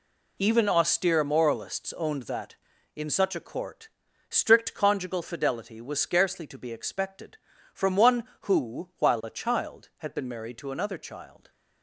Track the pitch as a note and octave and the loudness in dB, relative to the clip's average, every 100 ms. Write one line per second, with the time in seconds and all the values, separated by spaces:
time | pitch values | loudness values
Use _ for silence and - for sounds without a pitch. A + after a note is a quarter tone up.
0 | _ _ _ _ G3 A3+ G#3 E3+ D#3+ - | _ _ _ _ 2 4 4 4 2 2
1 | F3+ E3 D3 D3+ D#3 B2 F#2+ - - - | 2 2 4 4 4 2 -4 -10 -10 -4
2 | D#3 D3 A#2 A#2+ G2+ - _ _ _ - | -4 -4 -4 -6 -8 -18 _ _ _ -10
3 | D3+ C#3+ F#3 E3+ - C3 G2 - - _ | -4 0 0 -2 -6 -6 -6 -10 -20 _
4 | _ _ _ - - A3+ - - G3+ G3+ | _ _ _ -2 4 4 4 0 2 2
5 | F3 F3+ - D#3 C#3+ A#2+ G#2 A2+ A#2+ C#3+ | -2 -4 -4 -2 0 -2 -8 -14 -6 -6
6 | - F3 F#3 - D3+ B2 B2 A2+ - - | 0 2 0 -2 -12 -10 -10 -8 -8 -4
7 | F#3+ - G2 - _ _ _ - F#3+ F#3 | -6 -6 -18 -20 _ _ _ -2 0 6
8 | A#3+ A#3+ A#3 _ - F3+ A#2 B2 F3+ _ | 6 4 -6 _ 2 2 2 -8 -12 _
9 | C#3+ A#2 A2+ - A#3 A3+ G2 - - _ | 2 2 -4 -6 -2 -2 -4 -10 -20 _
10 | D3+ D3 C3 A#2 A2+ A#2+ C#3 C#3 G3+ F3 | -6 -6 -6 -6 -8 -8 -8 -4 -6 -6
11 | - G2 C#2+ - _ _ _ _ | -10 -14 -14 -20 _ _ _ _